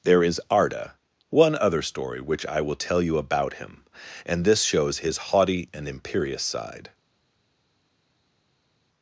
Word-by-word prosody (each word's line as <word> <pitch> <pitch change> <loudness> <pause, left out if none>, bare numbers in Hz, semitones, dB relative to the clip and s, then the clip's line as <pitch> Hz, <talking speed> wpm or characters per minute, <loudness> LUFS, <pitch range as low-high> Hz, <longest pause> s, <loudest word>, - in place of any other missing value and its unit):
There 90 -1 +6
is 85 -1 0
arda - - +1 0.3
one 155 +1 +6
other - - +1
story 65 - -6
which 65 - -4
I 75 - -2
will 75 -1 -4
tell 90 0 0
you 80 -2 0
about 70 -3 -2
him, - - -16 0.4
and 85 0 -2
this 110 0 +5
shows 70 -1 +1
his - - -4
haughty 95 -3 +2
and 75 -1 -10
imperious 65 -2 -5
side. - - -6
85 Hz, 140 wpm, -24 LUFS, 75-95 Hz, 0.4 s, There